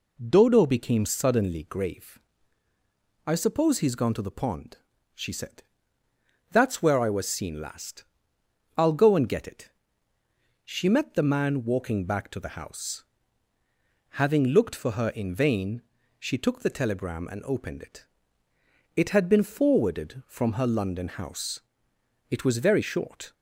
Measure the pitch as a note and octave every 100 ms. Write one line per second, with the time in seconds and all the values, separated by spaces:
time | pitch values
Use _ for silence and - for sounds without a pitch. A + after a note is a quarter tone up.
0 | _ - A#2 F3 A#3+ A#3 D3+ B2 - A#2
1 | G#2 - C3+ B2 F#2+ D#2+ D2+ F#2 F#2 -
2 | - - _ _ _ _ _ _ _ _
3 | _ _ - E3 A3 - D#4+ C4 D3 A#2+
4 | A#2 A2+ G2 - C3 D#2+ D2+ - _ _
5 | _ - - - - - _ _ _ _
6 | _ _ _ _ _ A3 C4 - E3 C3+
7 | A#2 G2+ - - F#2 D2+ D2+ - - -
8 | _ _ _ _ _ _ _ - E3 D#3
9 | A3 F#3 A2 F2+ - - - _ _ _
10 | _ _ _ _ _ _ - - F3+ B3
11 | D4+ - D3 C#3+ C#3+ C#3 A#2 B2+ B2+ G#2
12 | F2+ G2+ - G2 D#2+ - D2+ - - -
13 | _ _ _ _ _ _ _ _ _ _
14 | _ - C#3+ D3+ B2+ E3 A#3 - B2 A2
15 | A2+ A#2 F#2+ F#2 D3 G#2+ F#2+ A#2 _ _
16 | _ _ - B2+ - B3 - - B2 F#2
17 | F#2 E2 F2 G2+ C3 C3+ - C#2 - -
18 | _ _ _ _ _ _ _ _ _ -
19 | E3 G#3 F3 G#3+ G3+ - C#4+ B3+ G2+ D#2+
20 | D#2 C3 - - A#2 G#2 B2+ A2 G2 F2+
21 | F2+ - E2 - - - _ _ _ _
22 | _ _ _ B2+ C3+ A#2 D#3+ F#3+ - E3+
23 | - - - _